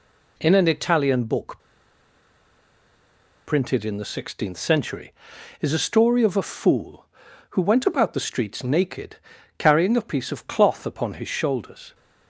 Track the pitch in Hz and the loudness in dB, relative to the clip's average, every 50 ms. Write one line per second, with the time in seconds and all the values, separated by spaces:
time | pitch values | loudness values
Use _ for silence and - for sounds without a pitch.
0 | _ _ _ _ _ _ _ _ - 185 185 196 180 165 160 135 - - 170 156 | _ _ _ _ _ _ _ _ 2 4 4 6 4 4 2 0 0 0 2 2
1 | 143 135 131 123 117 110 135 120 - - - _ _ _ _ _ _ _ _ _ | 4 2 2 2 0 0 -2 -4 -4 -8 -18 _ _ _ _ _ _ _ _ _
2 | _ _ _ _ _ _ _ _ _ _ _ _ _ _ _ _ _ _ _ _ | _ _ _ _ _ _ _ _ _ _ _ _ _ _ _ _ _ _ _ _
3 | _ _ _ _ _ _ _ _ _ - 151 143 127 - 139 113 101 110 101 101 | _ _ _ _ _ _ _ _ _ -2 -2 -2 0 0 -2 -2 -2 -4 -6 -6
4 | 104 - - 135 - - - - 113 95 87 - - - 160 156 127 - - - | -8 -8 -10 -10 -10 -12 -8 -8 -8 -8 -6 -8 0 2 2 2 2 -4 -8 -10
5 | - - _ _ - - - - - - - _ - 143 147 156 - - - 220 | -12 -16 _ _ -20 -20 -20 -20 -20 -20 -8 _ -2 -2 0 -2 -2 2 2 4
6 | 226 240 240 247 233 202 165 202 - - - - - 202 143 113 80 76 76 - | 4 4 4 2 2 2 0 -2 -4 -4 -12 0 2 2 2 2 -2 -8 -16 -20
7 | _ _ _ _ - - - - _ _ - 196 170 180 220 254 - 403 - 294 | _ _ _ _ -20 -20 -20 -20 _ _ -4 -2 2 2 2 2 2 0 2 2
8 | 220 165 - 139 - - - - 113 98 - - - 123 135 170 190 185 - - | 0 0 0 -6 -6 -4 -4 -4 -4 -4 -4 -8 -4 0 0 0 0 -2 -4 -12
9 | - - - - _ - - - - _ _ _ - 160 147 160 175 202 233 240 | -12 -12 -16 -20 _ -20 -20 -20 -20 _ _ _ 4 4 4 6 2 2 0 -2
10 | - - - 135 - - - - - - - - 214 160 - - - 120 - - | -2 -2 -4 -4 -4 -4 -10 -10 -10 -8 2 4 4 2 2 -2 -8 -8 -4 -4
11 | 123 107 92 80 98 - - - - 147 139 120 - - - - - - _ _ | -6 -6 -4 -8 -8 -8 -6 -4 -2 -2 -2 -4 -6 -10 -18 -20 -20 -20 _ _
12 | _ _ _ _ _ | _ _ _ _ _